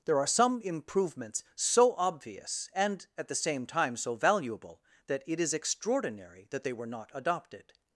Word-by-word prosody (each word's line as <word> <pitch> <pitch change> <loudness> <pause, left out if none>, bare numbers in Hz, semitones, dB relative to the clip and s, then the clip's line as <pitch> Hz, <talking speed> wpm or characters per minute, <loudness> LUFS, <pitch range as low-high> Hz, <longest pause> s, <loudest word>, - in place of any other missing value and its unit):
There - - +3
are 140 +1 +2
some 245 +5 +5
improvements 160 - -3
so 245 0 +6
obvious, 150 - -3
and 195 -1 0
at 160 - -7
the - - -5
same 145 -7 0
time 155 -2 0
so 120 - -2
valuable, 120 - +1 0.3
that 135 -1 -2
it 165 +1 -3
is 165 -3 +2
extraordinary 105 - -2
that 135 - -6
they - - -3
were 120 0 -9
not 115 -3 -10
adopted. - - -4
155 Hz, 165 wpm, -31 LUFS, 120-195 Hz, 0.3 s, so